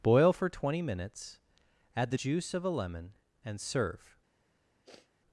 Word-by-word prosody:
Boil 135 +11 +9
for 185 +1 -1
twenty 160 -1 -2
minutes, 100 - -6 0.6
add 120 +1 0
the 130 - +1
juice 140 +6 -1
of 185 -1 -2
a 190 - +1
lemon, 90 - -5 0.3
and 105 -2 -8
serve. 105 - -3
130 Hz, 135 wpm, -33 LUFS, 105-175 Hz, 0.6 s, Boil